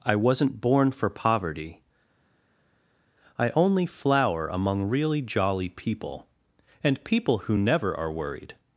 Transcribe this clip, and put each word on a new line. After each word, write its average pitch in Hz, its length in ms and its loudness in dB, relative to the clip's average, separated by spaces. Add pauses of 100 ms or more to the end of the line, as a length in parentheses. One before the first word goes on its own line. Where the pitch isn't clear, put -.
I 107 120 0
wasn't 123 460 0
born 135 320 4
for 107 180 -2
poverty, 85 720 -4 (1500)
I 120 120 0
only 185 360 2
flower 120 640 0
among 98 340 0
really 147 400 0
jolly 95 460 0
people, - 580 -6 (560)
and 139 220 0
people 185 420 0
who 107 100 2
never 101 400 0
are 82 160 -4
worried." 76 440 -8 (220)